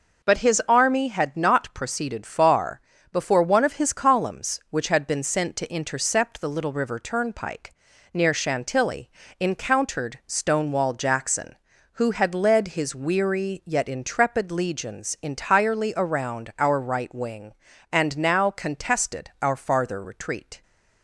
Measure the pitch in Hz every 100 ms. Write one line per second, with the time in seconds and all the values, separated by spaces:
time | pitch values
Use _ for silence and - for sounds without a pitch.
0 | _ _ - 202 240 214 - 240 262 262
1 | 269 190 147 156 170 240 - - 127 -
2 | 143 117 - - 160 127 73 - _ _
3 | _ 175 - 190 170 208 285 - 294 -
4 | 269 254 131 - - - _ 156 - 160
5 | 143 143 139 190 175 - 170 165 151 139
6 | - 220 233 - 151 151 151 139 127 117
7 | - 233 240 - - - - _ _ _
8 | _ 175 165 151 151 127 123 262 214 80
9 | - _ - _ 185 185 - 262 277 -
10 | 120 - _ - - 151 151 139 131 117
11 | 135 131 - - 50 _ _ _ _ -
12 | 233 202 185 180 208 220 196 170 143 131
13 | 139 190 196 190 196 190 - 156 135 131
14 | 127 - 240 233 185 175 180 151 117 104
15 | 101 - 151 135 - 196 214 220 220 -
16 | 175 151 127 117 117 - 143 143 123 127
17 | 123 123 120 110 107 _ _ - _ 170
18 | 156 143 165 180 196 - 165 143 - 247
19 | - 90 - _ 139 131 - 135 123 98
20 | 95 - - 120 _ - _ _ _ _